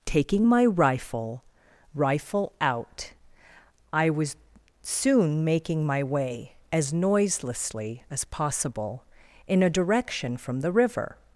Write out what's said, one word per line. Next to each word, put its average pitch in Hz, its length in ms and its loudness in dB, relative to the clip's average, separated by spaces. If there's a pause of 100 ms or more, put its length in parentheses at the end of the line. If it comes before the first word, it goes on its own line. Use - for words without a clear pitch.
Taking 202 420 2
my 240 200 6
rifle 127 760 0 (520)
rifle 143 680 0
out, - 520 -4 (800)
I 160 200 2
was 151 260 -2 (460)
soon 170 600 2
making 160 420 0
my 139 180 0
way 131 500 -4 (180)
as 151 220 0
noiselessly 165 1160 -2
as 135 140 -6
possible, 127 760 -4 (440)
in 185 160 4
a 180 60 6
direction 175 680 0
from 127 240 -6
the 165 100 -2
river. - 460 0 (180)